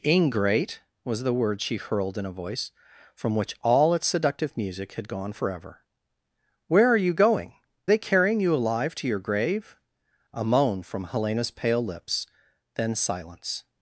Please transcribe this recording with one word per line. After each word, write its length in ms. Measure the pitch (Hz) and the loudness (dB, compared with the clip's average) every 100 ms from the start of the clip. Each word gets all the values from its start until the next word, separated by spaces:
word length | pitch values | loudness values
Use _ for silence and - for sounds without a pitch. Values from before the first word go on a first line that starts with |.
"Ingrate!" 760 | 147 180 160 117 101 107 - - _ _ | 4 4 4 2 2 2 -2 -10 _ _
was 200 | 131 110 | -6 -4
the 100 | 131 | -2
word 280 | 123 107 104 | 0 0 -2
she 160 | - 107 | -4 -6
hurled 400 | - 107 98 98 | -2 -2 -2 -4
in 80 | |
a 60 | 98 | -6
voice 400 | 92 90 - - _ _ - - | -6 -8 -8 -10 _ _ -20 -20
from 200 | _ 117 | _ -2
which 200 | 107 101 - | 0 -2 -2
all 320 | 117 127 156 | 2 4 4
its 140 | 170 - | 2 0
seductive 500 | 170 151 - 147 - | 0 0 -2 -6 -4
music 360 | 98 92 98 | -4 -6 -8
had 140 | - 104 | -10 -8
gone 260 | 101 98 | -8 -8
forever. 520 | 104 98 87 85 80 _ _ _ _ _ _ _ _ _ | -4 -4 -4 -12 -20 _ _ _ _ _ _ _ _ _
"Where 200 | 170 247 | 4 6
are 80 | 220 | 4
you 160 | 180 | 2
going? 420 | 165 214 185 85 _ _ _ - | 4 4 4 -4 _ _ _ 2
They 120 | 214 | 2
carrying 400 | - 190 190 226 | 4 2 4 2
you 160 | 185 | 2
alive 400 | 151 113 113 143 - | 2 2 0 -2 -4
to 100 | 131 | -4
your 120 | 101 | -2
grave?" 580 | 107 104 127 208 - _ _ _ _ _ _ | -2 -2 0 -2 -6 _ _ _ _ _ _
A 120 | 117 | -6
moan 380 | 113 123 139 98 | 2 4 2 0
from 220 | 87 104 | -6 -8
Helena's 460 | 90 120 107 110 120 | -6 -4 -2 -2 -4
pale 320 | - 117 117 | -4 -2 0
lips, 440 | 113 85 - - - _ _ _ _ | -2 -8 -8 -8 -8 _ _ _ _
then 200 | - 113 | -6 -4
silence. 680 | 113 - 90 82 80 - - _ _ | -4 -4 -6 -10 -14 -12 -12 _ _